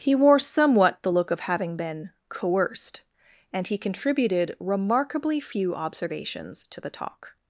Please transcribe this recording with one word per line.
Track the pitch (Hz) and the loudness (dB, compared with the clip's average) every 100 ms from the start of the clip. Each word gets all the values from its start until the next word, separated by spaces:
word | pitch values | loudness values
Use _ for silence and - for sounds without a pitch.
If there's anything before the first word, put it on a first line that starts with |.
He | - | 2
wore | 269 285 285 | 6 8 6
somewhat | - - 302 226 180 - | 4 4 6 6 6 2
the | 190 | 0
look | 175 175 | 0 0
of | 170 | -4
having | - 170 170 170 | -2 -4 -4 -6
been | 165 156 175 _ _ | -6 -8 -12 _ _
"coerced," | - 185 190 180 - - - _ _ _ _ _ | -6 0 0 0 -2 -8 -8 _ _ _ _ _
and | 190 185 | -6 -4
he | 202 | -4
contributed | 202 190 277 285 233 180 175 - | -4 -2 0 0 2 2 0 -4
remarkably | 180 196 196 240 277 302 311 302 | -4 -2 2 0 0 -2 -2 -2
few | - 208 185 | -4 -2 -2
observations | 160 160 - 170 156 143 175 - - - | -2 -6 -6 -6 -6 -8 -10 -10 -14 -14
to | - | -12
the | - | -12
talk. | - - _ - _ | -8 -10 _ -20 _